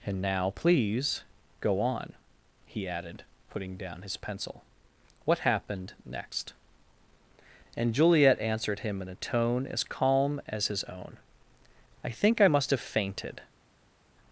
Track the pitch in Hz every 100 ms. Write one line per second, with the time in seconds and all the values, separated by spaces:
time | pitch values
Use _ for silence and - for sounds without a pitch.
0 | - 95 95 95 92 - 170 170 107 110
1 | 143 - - _ _ _ 107 98 117 120
2 | - - _ _ _ _ - 110 92 87
3 | 87 104 - _ _ 101 92 92 92 87
4 | 98 - - 101 - - _ _ _ _
5 | _ _ - 170 131 107 - 98 92 -
6 | - 62 - - - - _ _ _ _
7 | _ _ _ - - - - - 120 113
8 | 170 165 139 - 110 110 - 101 110 98
9 | 92 90 - 120 117 123 135 - - -
10 | 135 135 143 147 - 107 - 101 - 92
11 | 90 - _ - - _ - - _ _
12 | 127 - 208 233 196 143 - 131 - -
13 | 98 98 - - - _ _ _ _ _
14 | _ _ _